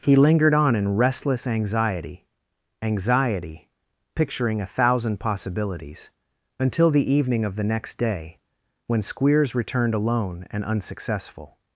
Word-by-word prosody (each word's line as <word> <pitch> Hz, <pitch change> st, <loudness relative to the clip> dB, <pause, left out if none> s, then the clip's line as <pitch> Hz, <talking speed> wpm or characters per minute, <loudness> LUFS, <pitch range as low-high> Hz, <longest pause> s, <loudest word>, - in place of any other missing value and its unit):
He 140 Hz, -, +5 dB
lingered 155 Hz, +2 st, +6 dB
on 150 Hz, -5 st, +4 dB
in 100 Hz, -1 st, -1 dB
restless 130 Hz, +2 st, +1 dB
anxiety 110 Hz, -5 st, -2 dB, 0.6 s
anxiety, 105 Hz, -6 st, -1 dB, 0.5 s
picturing 125 Hz, -8 st, -1 dB
a 100 Hz, -, -4 dB
thousand 120 Hz, -1 st, +1 dB
possibilities, 95 Hz, -6 st, -5 dB, 0.5 s
until 165 Hz, +6 st, +4 dB
the 145 Hz, -3 st, +2 dB
evening 125 Hz, -6 st, +1 dB
of 100 Hz, -2 st, -5 dB
the 105 Hz, -, -3 dB
next 110 Hz, +1 st, -3 dB
day 90 Hz, -9 st, -4 dB, 0.5 s
when 115 Hz, -2 st, 0 dB
Squeers 145 Hz, +5 st, +2 dB
returned 120 Hz, -1 st, -1 dB
alone 105 Hz, -5 st, -2 dB
and 105 Hz, 0 st, -5 dB
unsuccessful. 110 Hz, -3 st, -5 dB
115 Hz, 125 wpm, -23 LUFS, 105-130 Hz, 0.6 s, lingered